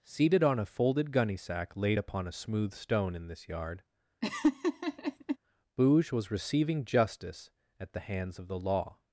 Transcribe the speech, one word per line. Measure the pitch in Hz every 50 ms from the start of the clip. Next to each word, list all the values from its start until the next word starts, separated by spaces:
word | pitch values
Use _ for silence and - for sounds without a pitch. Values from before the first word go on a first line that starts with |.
| _
Seated | - - - 147 160 185 185 160
on | 143 131 117
a | 101
folded | - _ - 123 127 135 143 151 151
gunny | 135 131 117 107 98
sack | 92 - - 87 87 87 - -
laid | 101 101 104 107
upon | 107 101 - - 98 90
a | 90
smooth | - - - - 107 107 107 98 -
stone | - - - 113 107 98 90 87
in | 87 85
this | 82 85 - - -
yard, | 87 85 82 80 85 98 _ _ _ _ _ _ _ _ - 208 - - - 302 262 - - 349 - - - 330 - - - 302 - _ - - 269 _ _ _ _ _ _ _ _
Booge | - 127 135 147 160 160 -
was | 131 117 104 -
receiving | 110 92 - - - 147 156 151 165 156 123
justice | - - 123 110 107 - _ 95 87 92 - - - _ _ _ _ _ _
at | 95 -
the | - 87
hands | - - 101 92 92 92 90 -
of | 90 87
the | 95 92
law. | 92 95 98 92 87 - - _ _ _